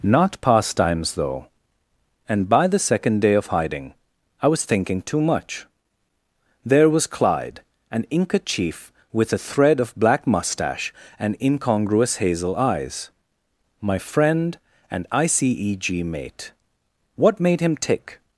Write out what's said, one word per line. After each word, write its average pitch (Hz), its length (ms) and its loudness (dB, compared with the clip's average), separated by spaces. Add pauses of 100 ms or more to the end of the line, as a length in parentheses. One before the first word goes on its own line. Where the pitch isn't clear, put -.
Not 139 380 2
pastimes, 87 720 2
though; 67 360 -6 (760)
and 101 220 -2
by 123 160 4
the 190 140 0
second 110 420 0
day 104 120 4
of 101 140 2
hiding, 76 460 -4 (480)
I 135 60 2
was 156 180 0
thinking 95 380 -2
too 151 180 -4
much. - 460 -4 (1000)
There 143 240 6
was 156 160 0
Clyde, 76 560 -2 (300)
an 113 180 -4
Inca 185 300 -2
chief - 520 -6 (200)
with 110 220 0
a 101 60 -2
thread 143 420 2
of 113 160 -4
black 110 280 4
mustache 82 680 -2 (260)
and 107 220 -2
incongruous 120 760 0
hazel 90 380 -2
eyes, 87 560 -4 (680)
my 98 180 0
friend 165 580 0 (320)
and 90 220 -6
ICEG 104 920 -2
mate 76 480 -10 (640)
what 196 240 2
made 175 180 2
him 165 160 0
tick? - 460 -4 (180)